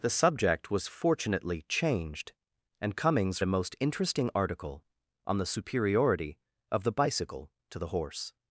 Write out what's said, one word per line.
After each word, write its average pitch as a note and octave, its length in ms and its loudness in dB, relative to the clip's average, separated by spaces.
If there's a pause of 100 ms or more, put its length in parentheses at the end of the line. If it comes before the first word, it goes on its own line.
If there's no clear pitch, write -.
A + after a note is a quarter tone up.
The B2 80 0
subject A#2 600 2
was G2+ 160 0
fortunately F#2+ 800 0
changed, E2+ 640 -2 (480)
and G#2+ 160 -2
Cummings G2+ 480 2
a F#2+ 40 2
most F#2 340 0
interesting C#3+ 520 0
article E2 520 -4 (420)
on G2 120 0
the F#2 80 0
superiority G2+ 920 0 (320)
of G2+ 140 -2
the A2+ 80 2
bicycle E2+ 580 -2 (200)
to - 100 -12
the E2 80 -4
horse. E2 440 -6 (180)